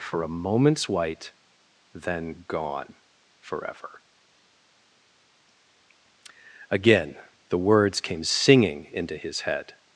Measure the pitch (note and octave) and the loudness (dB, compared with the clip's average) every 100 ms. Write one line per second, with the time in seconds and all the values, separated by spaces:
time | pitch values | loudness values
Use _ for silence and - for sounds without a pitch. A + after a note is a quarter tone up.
0 | - F2 D#2+ E2+ F#2 A2+ C#3+ D3+ - F#2 | -4 -4 -4 -4 0 4 4 2 -2 -2
1 | E2 D#2+ - _ _ _ _ _ _ E2+ | -2 -6 -14 _ _ _ _ _ _ -12
2 | F2+ E2+ E2 D#2 F2 F2 D#2 C#2 C2+ - | -6 -6 -6 -12 -8 -6 -4 -8 -10 -20
3 | _ _ _ _ - D2+ - - - - | _ _ _ _ -10 -10 -8 -12 -18 -20
4 | _ _ _ _ _ _ _ _ _ _ | _ _ _ _ _ _ _ _ _ _
5 | _ _ _ _ _ _ _ _ _ _ | _ _ _ _ _ _ _ _ _ _
6 | _ _ - - - - - G2+ A2+ G2 | _ _ -20 -20 -20 -20 -6 2 4 4
7 | D2 C#2 - _ _ F2+ F#2 G#2+ G2+ - | 2 -10 -20 _ _ 0 4 4 4 0
8 | - E2+ E2+ - - C3+ F#2+ D2 - G2+ | -8 -6 -4 0 6 6 6 -2 -10 -8
9 | E2+ D#2 D#2+ - - C#2+ - - _ | -8 -8 -10 -8 -6 -6 -8 -20 _